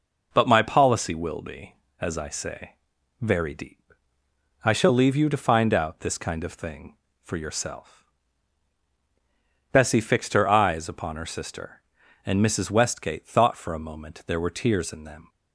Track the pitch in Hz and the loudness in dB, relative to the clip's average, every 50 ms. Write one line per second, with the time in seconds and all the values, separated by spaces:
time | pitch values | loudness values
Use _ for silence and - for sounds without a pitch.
0 | _ _ _ _ _ _ _ 127 117 127 117 110 110 - - 147 143 131 120 104 | _ _ _ _ _ _ _ 2 4 6 4 4 4 4 4 4 6 6 4 2
1 | - - 85 80 85 80 76 76 78 76 71 69 - - _ _ _ _ _ _ | -2 -6 -6 -6 -6 -6 -6 -8 -10 -12 -14 -14 -16 -20 _ _ _ _ _ _
2 | - 90 80 78 76 73 - - - 82 78 - - - _ _ _ _ _ _ | -6 -6 -4 -6 -8 -8 -10 -8 -8 -8 -10 -10 -16 -20 _ _ _ _ _ _
3 | _ _ _ _ 117 110 101 87 82 76 73 - - - _ _ _ _ _ _ | _ _ _ _ -2 0 0 0 0 -4 -8 -12 -14 -16 _ _ _ _ _ _
4 | _ _ _ _ _ _ _ _ _ _ _ _ - 113 107 - - 135 123 123 | _ _ _ _ _ _ _ _ _ _ _ _ 0 0 2 4 4 4 6 6
5 | 131 135 131 147 151 151 147 139 - - 120 113 113 110 107 90 80 80 - _ | 4 4 4 2 0 0 0 -2 2 2 4 4 4 4 2 0 0 -2 -8 _
6 | - 87 - - - - 82 80 82 82 - - - 82 73 71 76 73 _ _ | -8 -6 -6 -4 -6 -6 -6 -4 -6 -8 -8 -10 -10 -10 -10 -12 -18 -20 _ _
7 | _ _ _ _ _ - 98 82 78 76 - - - - - - - - _ _ | _ _ _ _ _ -10 -8 -8 -8 -8 -8 -8 -8 -8 -10 -12 -18 -20 _ _
8 | _ _ _ _ _ _ _ _ _ _ _ _ _ _ _ _ _ _ _ _ | _ _ _ _ _ _ _ _ _ _ _ _ _ _ _ _ _ _ _ _
9 | _ _ _ _ _ _ _ _ _ _ _ _ _ _ - 135 123 - - 117 | _ _ _ _ _ _ _ _ _ _ _ _ _ _ 4 4 4 4 2 0
10 | - - 127 113 - - - 104 101 98 104 107 104 92 80 80 80 87 80 - | 2 2 0 0 0 0 2 2 4 6 4 4 4 4 0 -4 -8 -12 -10 -10
11 | - 80 78 78 82 - - - 78 - - - 50 - - _ _ _ _ _ | -10 -8 -8 -10 -10 -10 -10 -10 -10 -10 -12 -14 -16 -16 -18 _ _ _ _ _
12 | _ _ _ _ _ 104 95 98 107 110 - - 95 - 98 110 120 120 - - | _ _ _ _ _ -2 2 2 2 2 2 -2 -4 0 2 2 2 2 -2 -6
13 | - 92 78 - _ - - 123 113 120 - - - 87 82 78 78 80 78 78 | -6 -8 -8 -8 _ 0 2 4 4 4 2 -4 -8 -8 -8 -8 -8 -10 -12 -14
14 | 76 78 80 - - - 87 82 85 87 - - - 120 107 90 80 - - 78 | -14 -16 -18 -16 -8 -6 -4 -2 -2 -4 -6 -2 0 0 0 0 -2 -4 -10 -14
15 | 76 76 76 76 - _ _ _ _ _ | -16 -18 -18 -20 -20 _ _ _ _ _